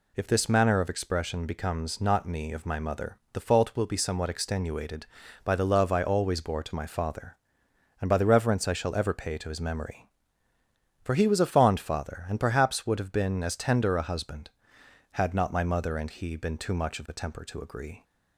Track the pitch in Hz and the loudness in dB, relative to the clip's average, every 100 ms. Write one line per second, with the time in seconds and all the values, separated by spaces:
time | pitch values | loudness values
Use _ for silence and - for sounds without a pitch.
0 | _ - - 113 - 113 113 101 85 80 | _ -10 0 0 4 6 6 4 2 -4
1 | - 87 85 90 82 87 95 82 80 - | -2 -2 -2 -6 -6 -4 -2 -2 -6 -2
2 | 101 101 - 82 78 78 85 78 78 73 | 2 2 0 -6 -6 -6 -6 -4 -4 -6
3 | - - _ - - 117 113 - 107 101 | -8 -12 _ -12 4 4 4 0 -2 -2
4 | - 92 87 85 - 98 85 76 76 78 | -2 -2 -2 -4 -4 -2 -2 -4 -6 -10
5 | - - - - - 95 95 98 92 90 | -14 -20 -20 -8 0 2 4 4 4 2
6 | - 101 98 87 80 78 - 80 76 - | 2 0 0 -2 -4 -6 -4 -8 -6 -4
7 | 80 - 92 _ _ _ _ _ _ _ | -4 -6 -16 _ _ _ _ _ _ _
8 | 92 98 101 113 117 98 - 87 92 101 | 2 4 6 6 4 0 0 -2 -2 -2
9 | 104 - 85 78 80 78 82 80 - - | -2 -4 -6 -8 -8 -6 -4 -4 -8 -12
10 | _ _ _ _ _ _ _ _ _ _ | _ _ _ _ _ _ _ _ _ _
11 | - 135 214 202 170 147 117 95 - 76 | -4 2 4 4 4 8 8 6 -2 -4
12 | 69 82 87 107 120 123 131 - - 104 | -4 -12 -6 0 2 4 2 0 -2 -4
13 | 95 107 95 95 85 - - 123 107 90 | -2 -2 0 0 -2 -4 0 2 2 0
14 | 80 85 - 78 - _ _ _ - _ | -2 -6 -6 -12 -14 _ _ _ -20 _
15 | _ - 90 95 87 87 87 87 82 78 | _ -2 0 2 0 0 0 0 -2 -4
16 | 78 - 85 80 85 78 - 90 78 - | -6 -8 -8 -6 -6 -6 -4 -2 -2 -6
17 | - - 85 - - - 71 - 76 90 | -12 -8 -8 -10 -12 -12 -12 -12 -12 -14
18 | _ _ _ | _ _ _